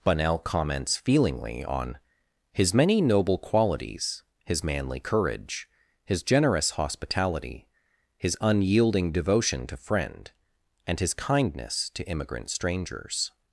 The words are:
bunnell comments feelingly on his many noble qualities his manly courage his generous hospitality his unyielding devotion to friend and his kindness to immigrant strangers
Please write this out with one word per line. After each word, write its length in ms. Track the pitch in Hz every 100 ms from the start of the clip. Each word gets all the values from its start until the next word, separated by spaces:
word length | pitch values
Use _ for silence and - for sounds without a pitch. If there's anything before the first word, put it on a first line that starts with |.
bunnell 360 | - 80 78 82
comments 580 | - 87 76 69 65 -
feelingly 640 | - 147 107 64 57 58
on 340 | 67 67 62 - _ _ _ _ _
his 220 | - 92
many 280 | 113 170 220
noble 360 | 147 104 95 92
qualities 880 | - 110 110 76 - 52 - - _ _
his 200 | - 82
manly 360 | 80 71 67 65
courage 680 | - 110 85 52 50 - - _ _ _
his 180 | - 90
generous 500 | - 131 151 87 -
hospitality 960 | - 76 - - - 92 78 65 - _ _ _ _ _ _
his 180 | 113 -
unyielding 720 | 110 104 95 107 113 101 87
devotion 540 | 82 80 107 113 67 62
to 100 | -
friend 560 | - 107 - - - _ _ _ _ _ -
and 120 | 87
his 140 | 90
kindness 760 | - - 139 117 69 58 - -
to 140 | - -
immigrant 400 | 80 - 60 -
strangers 840 | - 87 90 85 60 - - - _ _